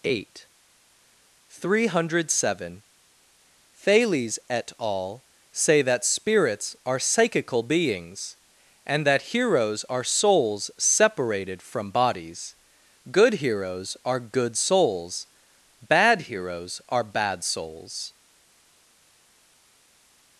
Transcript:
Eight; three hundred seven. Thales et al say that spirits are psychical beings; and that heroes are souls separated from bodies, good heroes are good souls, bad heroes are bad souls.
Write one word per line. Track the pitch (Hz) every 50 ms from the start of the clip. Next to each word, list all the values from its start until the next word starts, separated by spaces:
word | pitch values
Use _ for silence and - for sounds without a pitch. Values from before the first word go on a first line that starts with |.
| -
Eight; | 151 131 101 - _ _ - - _ _ _ _ _ _ _ _ _ _ _ _ _ _ _ _ _ _ _ _
three | _ - - - 170 208 220 233
hundred | 214 165 175 165 160 160 170 165 -
seven. | - - - 107 98 95 90 85 87 104 _ _ _ _ _ _ _ _ _ _ _ _ _ _ _ _ _ _ _
Thales | - - 196 202 226 240 220 180 135 120 107 - - _ _
et | 123 117 - - - -
al | 117 107 98 95 92 95 104 131 _ _ _ _ _ _
say | - - - - 156 147 131
that | 131 123 123 -
spirits | - - - _ 214 220 214 165 120 104 - - - - _ _
are | 127 131
psychical | 127 - - - - 233 233 - 165 131 - 139 117
beings; | 113 117 151 175 175 135 101 90 85 85 95 - - - - _ _ _ _ _ _ _ _ _ _
and | - 143 151 151
that | 143 139 135 - - -
heroes | 240 254 240 175 131 113 107 107 107 - -
are | 127 127 123
souls | - - - - 208 196 165 123 107 104 101 - - - -
separated | - - - - 214 214 214 - 131 117 104 98 95 95 92 90
from | - - - 120 104 98
bodies, | 92 123 123 123 104 92 82 82 85 - - - - _ _ _ _ _ _ _ _ _ _ 127
good | 127 175 220 254 220
heroes | 151 147 127 107 98 95 92 92 92 95 - - - _
are | 127 127 127
good | 120 110 - 131 120 120 113
souls, | - - - 190 190 170 123 95 87 85 90 - - - _ _ _ _ _ _ _ _ _ _ _ 120
bad | - 156 170 202 233 233 175 143
heroes | - 113 95 90 90 87 85 87 90 - - - -
are | 131 120 117
bad | 107 101 117 107 101 92 87 85
souls. | - - - 82 80 80 85 90 98 - - - - _ _ _ _ _ _ _ _ _ _ _ _ _ _ _ _ _ _ _ _ _ _ _ _ _ _ _ _ _ _ _ _ _ _ _ _ _ _ _ _ _ _ _ _ _